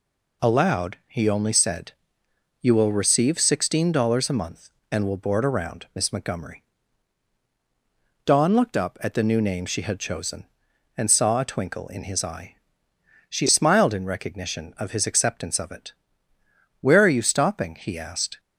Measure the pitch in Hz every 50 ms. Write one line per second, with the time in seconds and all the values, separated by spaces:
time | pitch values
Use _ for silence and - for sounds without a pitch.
0 | _ _ _ _ _ _ _ _ - 117 113 131 160 190 139 90 90 85 - _
1 | _ _ - 123 107 107 101 104 104 110 107 - - 107 85 87 87 - _ _
2 | _ _ _ _ _ _ _ _ _ _ _ _ - 123 117 110 110 107 104 101
3 | 95 - - - 117 135 165 - - - 151 - - - - 156 165 175 160 143
4 | 120 117 117 123 131 - 147 113 82 85 82 - - - _ _ _ _ 113 107
5 | 101 98 98 95 - 101 101 107 123 139 131 104 85 85 - - - _ _ 104
6 | - - - 98 - - 90 85 78 73 - - _ _ _ _ _ _ _ _
7 | _ _ _ _ _ _ _ _ _ _ _ _ _ _ _ _ _ _ _ _
8 | _ _ _ _ _ - 143 139 151 175 208 240 247 - - - 90 85 _ -
9 | - 107 _ 123 107 110 113 113 107 101 92 90 90 - - - 85 - 98 92
10 | - - 90 87 87 - - 92 - _ _ _ _ _ _ _ _ _ _ -
11 | 117 104 - - 123 107 113 127 131 - - - 95 87 - 90 87 - - 95
12 | - 98 95 90 - 85 82 85 90 - _ _ _ _ _ _ _ _ _ _
13 | _ _ _ _ _ _ - - 147 127 - - 156 156 185 220 202 131 107 95
14 | 92 95 92 90 - 90 85 98 90 - - 82 80 85 - - 107 95 - 107
15 | - 107 - - - 120 - _ - 85 - - 95 - 87 - _ - _ _
16 | _ _ _ _ _ _ _ _ _ _ _ _ _ _ _ _ - 131 156 196
17 | 214 190 143 120 110 - - - 139 185 208 - 95 82 82 - - 113 87 82
18 | 80 80 82 - - - - - _ _ _